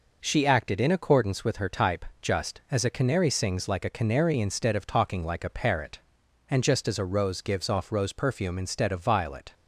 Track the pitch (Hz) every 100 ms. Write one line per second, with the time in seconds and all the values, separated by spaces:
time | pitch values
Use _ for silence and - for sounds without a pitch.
0 | _ _ - 156 139 127 - 98 131 185
1 | - 139 101 95 117 - 98 - 104 87
2 | - - - 90 - - _ 127 113 -
3 | 127 170 165 - 104 92 - 95 98 -
4 | 110 123 170 139 101 - 120 104 - 120
5 | 104 95 82 85 90 - 120 85 71 -
6 | _ _ _ _ _ 135 120 127 - 107
7 | 95 101 98 90 - 98 - 101 - 104
8 | 98 - 139 - 92 90 92 - 107 92
9 | 120 104 78 67 - _